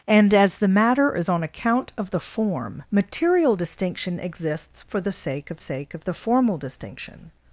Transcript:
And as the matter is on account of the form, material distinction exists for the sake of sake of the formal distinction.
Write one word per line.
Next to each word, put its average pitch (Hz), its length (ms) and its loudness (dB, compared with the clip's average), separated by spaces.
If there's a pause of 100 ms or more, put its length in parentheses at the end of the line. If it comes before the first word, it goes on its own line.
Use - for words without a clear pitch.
And 208 260 6
as 196 240 6
the 208 100 2
matter 240 480 4
is 170 140 -2
on 170 140 0
account 233 540 -2
of 202 120 -6
the 170 100 -2
form, 143 720 -4
material 311 640 2
distinction 180 640 -4
exists 160 600 -6
for - 180 -6
the 185 140 -4
sake 143 380 -8
of 160 100 -10
sake 143 380 -8
of 156 100 -12
the 180 100 -4
formal 233 440 2
distinction. - 720 -12 (200)